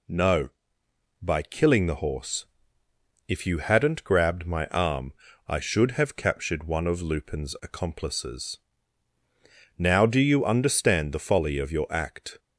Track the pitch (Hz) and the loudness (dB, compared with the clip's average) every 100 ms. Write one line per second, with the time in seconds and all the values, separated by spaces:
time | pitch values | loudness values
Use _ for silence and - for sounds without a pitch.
0 | - 87 92 85 65 _ _ _ _ _ | -6 2 4 4 0 _ _ _ _ _
1 | _ _ 90 78 - - 156 120 87 73 | _ _ -2 -2 -2 2 4 4 2 -2
2 | 78 65 - - - _ _ _ _ _ | -4 -4 -8 -10 -10 _ _ _ _ _
3 | _ _ - 95 95 82 - 110 147 160 | _ _ -6 -4 -2 -4 2 2 2 -2
4 | - 92 82 87 85 85 78 - 85 69 | 0 2 2 0 -4 -4 -2 0 0 -2
5 | 65 - - _ - 76 - 104 127 123 | -8 -14 -20 _ -6 -6 -2 2 2 2
6 | 147 - 98 - - 80 78 80 85 87 | -4 -2 -4 -2 -6 -6 -4 -2 -2 -2
7 | 82 78 - 78 73 - - - 87 - | -2 -4 -4 -8 -8 -10 -14 -6 -6 -6
8 | 76 - - 62 - - _ _ _ _ | -8 -6 -8 -10 -12 -14 _ _ _ _
9 | _ _ _ _ _ _ _ - 87 92 | _ _ _ _ _ _ _ -2 2 6
10 | 113 127 143 143 - 117 135 - 120 87 | 6 4 4 2 2 2 2 2 2 2
11 | 73 76 - 95 76 69 69 78 73 80 | 0 -6 2 2 2 -2 -2 -2 -2 -4
12 | 78 - - - _ | -4 -10 -16 -18 _